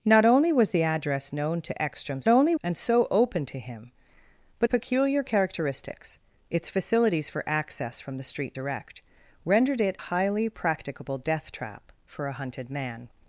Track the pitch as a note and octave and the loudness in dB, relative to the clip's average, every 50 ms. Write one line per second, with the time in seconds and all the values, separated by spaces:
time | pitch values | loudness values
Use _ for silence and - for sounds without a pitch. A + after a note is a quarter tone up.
0 | _ G#3+ A3 A3 G#3+ A3+ B3 C4+ D4+ E4+ D#4 C4 A3 - - E3+ D#3+ D#3+ D#3+ D#3 | _ 6 6 6 8 8 6 6 4 4 4 2 2 4 2 2 2 2 0 -2
1 | C#3 D3+ C#3 C#3 - - - D3 D3 D#3 E3+ E3+ - - - - D#3 C#3+ - - | -2 -2 -2 -2 -2 -4 -4 -2 -2 -2 -2 -4 -4 -6 -6 -4 -4 -6 -6 -10
2 | - - C3+ C3+ - A3 A#3 B3+ C#4+ E4 E4+ D4+ - F3 E3+ - - - A#3 A#3+ | -8 -6 -6 0 4 6 6 6 6 4 2 0 0 -2 -2 0 0 2 4 2
3 | - - - G3+ B3 A#3+ - E3+ C#3+ - - C3 A2+ C3 A#2+ A2 A2+ B2 _ _ | 2 4 4 2 2 2 0 -4 -4 -2 -6 -8 -10 -10 -12 -12 -14 -20 _ _
4 | _ - _ _ _ _ _ _ _ _ _ _ A3+ A3+ - A#3 - - B3 B3+ | _ -20 _ _ _ _ _ _ _ _ _ _ 0 2 2 -2 0 0 0 2
5 | C#4 C#4 C#4 C#4+ C4 - - G3+ F#3+ F#3 - - D#3+ C#3 C3+ - - - - - | 2 2 2 0 0 2 2 2 2 0 -2 -4 -2 -2 -2 -4 -8 -8 -12 -10
6 | - - - _ _ _ _ _ _ _ - E3+ - - - F#3+ F3+ - A#3 A#3 | -12 -14 -14 _ _ _ _ _ _ _ -4 -2 -2 -2 -2 -2 0 2 2 4
7 | A#3 A3 F3+ D#3 D3 - - D#3 - - D3+ D#3 D3+ - - - C#3 A#2 - - | 4 2 2 0 -2 -4 -6 -6 -4 -2 -4 -4 -4 -6 -6 -4 -4 -4 -4 -6
8 | - - C3+ C3 C3 - - - C#3+ - _ C3+ C3 C#3 C3+ A2+ - - - - | -6 -6 -8 -6 -6 -6 -4 -4 -6 -6 _ -8 -6 -6 -6 -6 -10 -14 -20 -20
9 | _ _ _ _ - _ _ _ _ E3 F#3+ A3+ B3+ C#4 C#4 A#3 G#3+ F#3+ F#3 - | _ _ _ _ -20 _ _ _ _ 2 4 4 4 2 2 2 0 0 0 -4
10 | - - F3+ F3+ F#3+ G3+ G3+ G#3+ A3+ A3 _ - - E3+ D#3 - - - C3+ - | -8 -4 0 0 0 0 0 0 -2 -2 _ -2 -2 -2 -2 -2 -6 -10 -10 -8
11 | C3+ - C3+ C3 - D#3 D#3+ D3+ - - - - B2 G#2+ G#2 A2+ _ - _ _ | -6 -6 -6 -4 -2 -2 -2 -2 -4 -12 -12 -12 -10 -12 -12 -16 _ -20 _ _
12 | _ _ - - D3 C#3 C3 A#2+ C#3 B2+ - - B2 B2 C3+ C#3+ C3+ B2 A#2 A#2 | _ _ -10 -8 -6 -6 -6 -6 -8 -8 -8 -10 -10 -8 -6 -6 -6 -6 -8 -10
13 | A#2+ A#2 _ _ _ | -16 -18 _ _ _